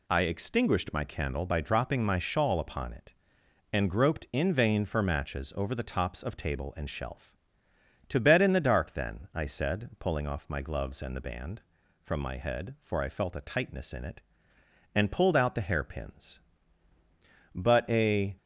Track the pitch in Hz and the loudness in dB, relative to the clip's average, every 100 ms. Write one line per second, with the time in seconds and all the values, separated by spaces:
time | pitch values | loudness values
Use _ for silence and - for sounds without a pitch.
0 | _ 87 87 85 - 233 247 101 - 78 | _ 2 2 -2 0 0 4 2 2 -4
1 | 73 - 71 65 90 85 80 110 131 135 | -4 -4 -2 -2 0 0 2 0 2 0
2 | 107 92 - 151 139 87 73 - 62 - | 2 0 0 0 2 0 -2 -6 -8 -10
3 | - _ _ _ _ _ _ 104 98 95 | -18 _ _ _ _ _ _ 0 0 4
4 | 139 156 - 123 185 139 110 107 101 113 | 2 2 -6 -2 0 2 4 2 0 0
5 | 98 76 69 69 67 - 101 120 113 98 | 2 0 -2 -8 -8 -4 -4 -4 -4 -2
6 | 90 - - - 82 69 69 78 73 - | -2 -4 -8 -6 -4 -4 -6 -8 -8 -8
7 | 60 - - _ _ _ _ _ _ _ | -10 -10 -20 _ _ _ _ _ _ _
8 | _ 131 113 170 196 185 131 101 80 76 | _ 2 6 8 6 4 4 4 2 -4
9 | 60 53 80 87 73 - 71 95 120 - | -6 -8 -10 -6 -4 -2 -2 -2 -8 -6
10 | 95 78 73 71 - 73 67 73 67 69 | -2 -2 -2 -6 -6 -8 -4 -2 -4 -6
11 | 67 65 62 58 71 107 _ _ _ _ | -6 -6 -8 -8 -10 -10 _ _ _ _
12 | - 78 67 65 69 64 98 139 _ 82 | -6 -4 -4 -6 -6 -6 -8 -14 _ -4
13 | 67 - 92 73 - 127 - 67 - 65 | -4 -4 -6 -6 -6 -6 -6 -10 -10 -8
14 | 62 - _ _ _ _ _ _ _ 208 | -10 -12 _ _ _ _ _ _ _ 0
15 | 208 - 185 156 123 - 95 82 65 - | 0 4 4 4 2 -2 0 -2 -2 -10
16 | 52 - - - _ _ _ _ _ _ | -12 -12 -14 -16 _ _ _ _ _ _
17 | _ _ _ _ _ - 92 120 117 113 | _ _ _ _ _ -2 6 6 6 4
18 | 110 104 98 98 | 4 4 0 -4